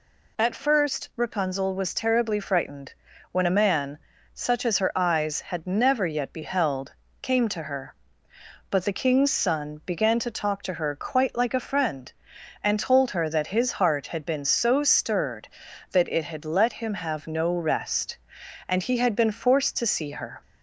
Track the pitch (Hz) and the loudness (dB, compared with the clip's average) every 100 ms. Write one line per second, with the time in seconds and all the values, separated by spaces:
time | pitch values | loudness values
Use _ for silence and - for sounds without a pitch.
0 | _ _ _ - 233 233 294 302 294 - | _ _ _ -2 -2 0 2 2 2 -2
1 | - - 233 208 185 180 190 190 190 - | -10 -4 -2 0 -2 0 -2 0 -4 -2
2 | 226 226 220 208 - 180 - 143 135 - | 0 0 2 -2 2 0 0 -10 -14 -18
3 | _ - _ 185 180 190 214 156 139 147 | _ -20 _ 0 2 4 4 2 -2 -8
4 | _ _ _ - - 240 247 208 190 - | _ _ _ -8 -2 0 0 0 0 2
5 | 180 160 156 151 - 175 180 196 254 254 | 2 2 0 -4 -6 -6 -2 2 2 2
6 | 175 151 135 160 151 185 156 135 139 _ | 0 -2 -4 -8 -4 0 2 0 -6 _
7 | _ _ - 254 233 180 151 139 135 - | _ _ 0 2 2 -2 -6 -6 -8 -18
8 | - _ _ - - - _ 190 190 - | -20 _ _ -20 -20 -20 _ 0 0 0
9 | 254 254 277 - 190 156 147 151 - 170 | 2 4 4 2 0 0 -4 -8 -6 0
10 | 220 233 233 - 208 196 - 160 151 143 | 2 2 -2 -2 -2 -2 -6 -4 -4 -4
11 | - 254 269 240 240 254 - 285 240 135 | 0 0 2 0 0 -2 -2 0 0 -4
12 | 127 _ - - - - 208 214 - 262 | -14 _ -20 -20 -20 -4 0 0 4 4
13 | 262 180 160 156 151 214 247 - 180 147 | 4 0 0 0 0 0 -2 2 2 2
14 | - 165 156 151 139 - 233 269 285 - | -2 -6 -4 -4 -2 0 2 2 4 2
15 | - 208 139 110 - - - - - 185 | 2 0 0 -6 -14 -20 -20 -20 0 2
16 | 175 160 156 156 156 175 233 - 226 196 | 2 0 -2 -8 -2 2 2 0 -6 -4
17 | 165 156 160 160 170 175 160 123 - - | -4 -4 -4 -2 0 0 0 0 0 -6
18 | - - _ - - - - 185 214 247 | -6 -12 _ -20 -18 -16 -2 -2 0 2
19 | 240 214 226 214 247 269 - - 226 - | 2 2 0 2 4 4 2 -2 -4 -2
20 | 151 135 117 113 _ _ | -6 -6 -10 -12 _ _